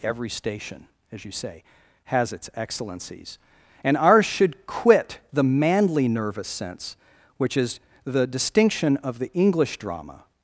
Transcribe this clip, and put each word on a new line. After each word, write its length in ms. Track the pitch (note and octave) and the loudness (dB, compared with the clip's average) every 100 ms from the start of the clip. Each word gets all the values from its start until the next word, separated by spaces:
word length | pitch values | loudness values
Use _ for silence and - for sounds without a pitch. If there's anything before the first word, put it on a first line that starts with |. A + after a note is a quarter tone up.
"Every 260 | A2 A#2 A#2 | -6 -6 -8
station, 560 | - A2+ G#2 - - - _ _ | -6 -6 -8 -12 -16 -20 _ _
as 140 | G#2+ | -16
you 60 | G#2 | -12
say, 320 | - A2+ E2 _ _ _ _ | -10 -10 -12 _ _ _ _
has 280 | - C3 A#2 | -4 -2 -2
its 160 | - - | -6 -12
excellencies; 840 | - A2+ - A2 F2+ - F2+ F2 - _ _ _ _ | -10 -10 -8 -10 -10 -14 -16 -18 -20 _ _ _ _
and 120 | C3+ C#3+ | -2 2
ours 280 | D#3+ A3 - | 6 6 4
should 400 | - F#3+ - - | 2 0 0 -12
quit 540 | - A#3 G3 - - _ | 0 6 6 4 -14 _
the 120 | C#3 | 0
manly 640 | C3+ C3+ D#3 F#3+ G3+ D#3 B2+ | 2 4 2 4 2 2 2
nervous 400 | A2+ G#2+ G#2 F#2+ | 0 -2 -6 -10
sense, 480 | - F#2 F2+ - - _ _ _ _ | -10 -10 -10 -16 -18 _ _ _ _
which 180 | B2+ C3+ | -2 0
is 240 | A#2+ - _ _ - | -2 -4 _ _ -4
the 220 | C3 B2+ | -2 0
distinction 680 | B2+ - - A3 - D#3 C#3 | -2 0 4 4 2 0 0
of 220 | C3+ A#2 | -2 -6
the 120 | B2+ | -6
English 440 | F3 G3+ E3+ C#3+ - | 2 2 2 0 -2
drama. 460 | G2+ E2+ D2 C#2 _ _ | -8 -8 -12 -20 _ _